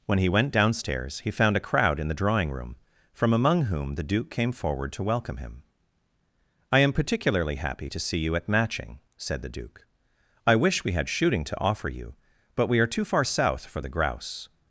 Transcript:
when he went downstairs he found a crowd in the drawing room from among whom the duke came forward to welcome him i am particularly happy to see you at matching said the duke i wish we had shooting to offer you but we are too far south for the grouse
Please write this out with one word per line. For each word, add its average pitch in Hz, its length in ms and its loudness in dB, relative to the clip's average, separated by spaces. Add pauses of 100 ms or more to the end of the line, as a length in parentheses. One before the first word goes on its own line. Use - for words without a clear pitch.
when 98 140 2
he 92 100 4
went 113 220 2
downstairs 92 680 0
he 107 120 -4
found 107 240 2
a - 120 -2
crowd 98 320 2
in 76 80 -2
the 80 60 -2
drawing 95 380 0
room 62 240 -10 (380)
from 113 200 2
among 147 300 4
whom 71 320 -2
the 78 80 -6
duke 98 260 -2
came 120 220 -2
forward 71 420 -4
to 98 100 -8
welcome 107 340 -4
him 62 240 -12 (1080)
i 131 80 6
am 139 140 6
particularly 101 640 0
happy 71 340 -6
to 82 100 -6
see - 180 -2
you 80 180 2
at 85 140 -2
matching 104 500 -2 (160)
said - 280 -6
the 65 120 -10
duke - 300 -14 (640)
i 117 80 8
wish 175 280 2
we 98 100 -2
had 78 140 0
shooting 139 360 0
to - 160 -6
offer 104 280 -2
you 62 280 -10 (400)
but 117 120 2
we 117 120 4
are 117 80 4
too 214 180 -4
far 160 180 0
south 113 440 0
for - 140 -8
the 69 80 -8
grouse 69 600 -4 (200)